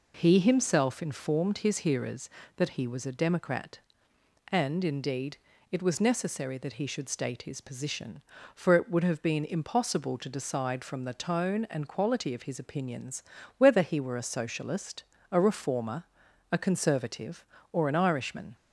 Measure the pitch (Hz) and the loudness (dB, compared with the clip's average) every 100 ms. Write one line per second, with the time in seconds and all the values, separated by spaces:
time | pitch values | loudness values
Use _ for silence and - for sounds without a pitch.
0 | _ - 170 190 190 262 - 160 135 - | _ 2 6 8 8 4 4 4 4 -2
1 | 160 - - 151 185 202 214 196 165 127 | -8 -6 0 2 2 0 0 2 0 0
2 | 117 120 - - - - 175 - 123 123 | -2 -8 -12 -18 -20 -2 -2 0 -4 -4
3 | 135 127 165 175 - 123 - - _ _ | -8 0 2 2 0 -6 -6 -18 _ _
4 | _ _ _ _ - 190 135 165 185 143 | _ _ _ _ -2 0 2 0 0 -2
5 | 135 127 139 - _ _ _ 175 180 151 | -2 -2 -4 -10 _ _ _ 0 0 2
6 | 220 247 - - 131 131 143 - 139 - | 2 2 -4 -4 -6 -4 -8 -6 -6 -6
7 | 131 - 123 123 - 135 - 127 147 - | -8 -4 -4 -4 -10 -12 -12 -8 -6 -6
8 | - 147 _ - - - - 175 - 170 | -10 -14 _ -20 -20 -2 4 6 6 2
9 | 175 156 165 151 151 165 147 240 240 170 | 2 2 0 0 0 -4 0 0 2 -2
10 | 135 127 139 135 - 143 131 127 - 135 | -2 -6 -6 -8 -4 -2 -2 -4 -6 -6
11 | 127 120 - 170 180 208 220 160 147 - | -6 -6 -2 0 0 -2 -4 -6 -6 -2
12 | 208 254 147 120 - 131 131 147 131 120 | 0 0 -2 -6 -8 -10 -8 -6 -6 -8
13 | 120 - - - - _ 269 220 160 156 | -10 -12 -14 -20 -20 _ 6 6 2 -2
14 | 131 123 120 131 113 - 117 175 - - | -2 -4 -4 -4 -4 -6 -4 -6 -6 -16
15 | _ _ _ 185 202 - - 123 113 131 | _ _ _ 4 4 2 -2 -2 -2 -8
16 | - _ _ _ _ 175 - 180 - 135 | -10 _ _ _ _ 0 2 2 4 2
17 | 123 - 113 170 _ - _ 175 147 156 | 0 -8 -10 -12 _ -20 _ 0 2 4
18 | 185 147 - - - 117 _ | 4 2 -2 -10 -14 -18 _